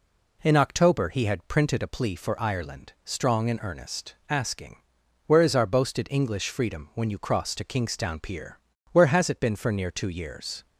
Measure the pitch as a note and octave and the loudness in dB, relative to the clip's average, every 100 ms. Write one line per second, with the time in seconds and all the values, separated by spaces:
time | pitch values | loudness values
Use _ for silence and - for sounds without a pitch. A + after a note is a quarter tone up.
0 | _ _ _ _ D#3+ D3+ C3+ - F3 E3+ | _ _ _ _ 4 4 4 4 4 4
1 | F2 C3+ G#2 F#2+ _ D#3 D3 B2 G2+ - | -2 0 0 -2 _ 0 2 0 -4 -4
2 | A#2+ E2+ - G#2 A2 F#2+ D2+ C2+ - _ | -4 -4 -4 -2 -2 -4 -6 -12 -18 _
3 | - - C3 A2+ A#2 A2+ G#2 F2+ - - | -10 -2 2 2 2 -2 -4 -8 -10 -12
4 | - _ - D3 B2 - D3 - _ _ | -12 _ -4 -4 -4 -8 -14 -20 _ _
5 | _ _ - D#3 E3 C3 G#2+ C3 C3 - | _ _ 4 6 6 4 2 2 0 -4
6 | - C#3 C3 G2+ - - A#2 D2+ D2+ - | -2 0 0 -2 -4 -2 -4 -4 -10 -4
7 | A2+ G2+ - G#2+ - - - C3 A2+ - | -4 -4 -2 -2 -2 -8 -6 -4 -4 -4
8 | F#2 D#2+ - E2+ - - _ _ _ F3 | -6 -6 -8 -10 -12 -18 _ _ _ 4
9 | D#3 F3 F3 - B2 G#2 B2 G2+ F2+ - | 6 4 0 0 -2 0 -2 -2 -4 -4
10 | G2+ E2+ D#2 B1 - - _ | -6 -6 -8 -10 -12 -12 _